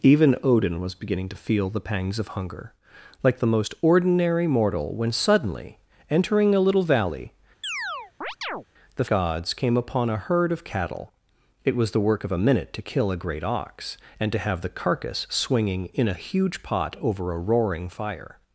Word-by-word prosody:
Even 145 -1 +8
Odin 105 - +3
was 90 0 -6
beginning 95 +1 -4
to 100 - -10
feel 100 -2 0
the 110 +1 -4
pangs 95 +1 -3
of 110 -3 -4
hunger, 95 -3 -9 0.5
like 130 -1 +4
the 125 - +1
most 110 -2 +1
ordinary 175 0 +4
mortal, 105 - +1
when 115 +1 -1
suddenly, 205 - +1 0.3
entering 205 +5 +4
a - - +5
little 195 0 +4
valley, 120 - 0 1.6
the - - +1
gods 85 -1 0
came 125 -2 +1
upon 120 0 -1
a 110 - -1
herd 175 - +1
of 170 0 -4
cattle. 85 -4 -6 0.5
It 130 -2 +1
was 115 -5 +1
the 110 - +2
work 105 -1 +1
of 100 - -6
a 90 - 0
minute - - +2
to - - -7
kill 100 - -1
a 95 - -1
great 85 -3 -6
ox - - -5 0.2
and - - -1
to - - +2
have - - -2
the - - -5
carcass - - -2
swinging 100 -7 0
in 120 -5 +2
a 90 -3 -6
huge 190 -1 -1
pot - - -3
over 95 -8 -2
a 85 - -4
roaring 95 -3 0
fire. 105 0 -9
110 Hz, 180 wpm, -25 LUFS, 95-145 Hz, 1.6 s, Even